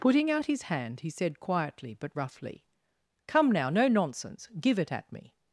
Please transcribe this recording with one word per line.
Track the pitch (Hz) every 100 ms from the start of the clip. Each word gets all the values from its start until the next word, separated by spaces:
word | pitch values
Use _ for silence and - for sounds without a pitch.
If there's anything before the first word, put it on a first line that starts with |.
Putting | 254 285 311
out | 302 294
his | 285
hand, | - 156 117 123
he | 160
said | - 175 147
quietly, | - 180 147 - 123
but | 107 143
roughly: | 147 131 - - - _ _ _ _ _ _ -
"Come | 311 294
now, | 190 131
no | 185 262
nonsense! | 214 160 120 113 - - 202
Give | 240 202
it | 156
at | 127 -
me!" | - - _ _